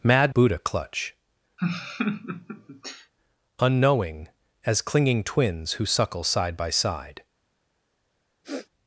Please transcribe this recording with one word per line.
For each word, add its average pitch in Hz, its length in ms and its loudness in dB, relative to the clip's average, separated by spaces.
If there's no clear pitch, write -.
Mad 131 320 4
Buddha 120 260 4
clutch, - 560 -6
unknowing, 127 680 2
As 110 160 0
clinging 131 400 2
twins 87 520 0
who 107 120 -2
suckle 90 380 -2
side 87 320 -2
by 82 160 -4
side. 73 500 -4